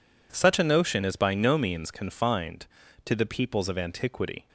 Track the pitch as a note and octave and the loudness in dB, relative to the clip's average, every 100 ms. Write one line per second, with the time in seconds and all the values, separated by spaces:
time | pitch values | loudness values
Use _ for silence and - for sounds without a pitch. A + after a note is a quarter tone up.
0 | _ _ _ - F#3 - D#3+ D3+ F3 G#2 | _ _ _ 2 4 4 4 2 2 0
1 | F#2+ F2+ G2 G2 A#2 D#3 G#2 E2+ D#2+ - | 0 2 0 4 2 2 0 -2 -8 -8
2 | F#2+ - A#2 G#2+ E2 E2 - _ - - | -8 -2 0 0 -4 -10 -20 _ -20 -20
3 | - A2 A2 - B2+ G#2+ F#2+ F#2 F2 - | -4 -2 -2 -2 -2 -2 -2 -2 -4 -4
4 | B2+ - F#2+ - _ | -6 -4 -6 -6 _